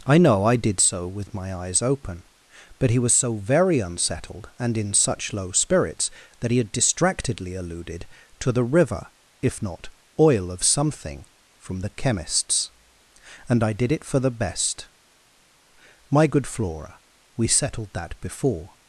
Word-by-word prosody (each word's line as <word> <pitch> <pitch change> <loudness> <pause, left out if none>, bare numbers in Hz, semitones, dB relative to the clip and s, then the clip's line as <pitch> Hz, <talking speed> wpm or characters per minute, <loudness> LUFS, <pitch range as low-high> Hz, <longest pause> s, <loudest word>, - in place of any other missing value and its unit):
I 140 +4 +6
know 135 - +6
I 115 +2 +5
did 110 -5 -2
so 90 -2 +4
with 100 +2 -11
my 95 -2 -9
eyes 90 +1 0
open 120 -9 -4 0.6
but 130 - +2
he 120 +3 +2
was 120 -2 +4
so 120 -3 +4
very 145 - +2
unsettled 85 -5 -4
and 120 -2 -3
in 105 -2 -5
such - - +3
low 95 -3 -7
spirits 95 - +2 0.3
that 120 - -3
he 120 - +2
had 115 -7 -1
distractedly 120 - 0
alluded 85 -2 -11 0.3
to 125 - -1
the 125 +1 0
river 165 +7 +1 0.3
if - - -2
not - - -10 0.3
oil 115 - +4
of 90 0 -10
something 135 - +1 0.3
from 95 0 -11
the 105 - -7
chemist's - - 0 0.8
and 120 -1 +2
I 110 -1 +1
did 125 +6 -2
it 155 - -1
for 140 - -1
the 130 0 0
best.' 120 0 -3 1.2
'My 150 +3 +5
good 145 -4 0
Flora, 80 -3 -8 0.4
we 115 - 0
settled 110 -3 +1
that - - -10
before. - - -5
115 Hz, 160 wpm, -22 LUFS, 95-130 Hz, 1.2 s, I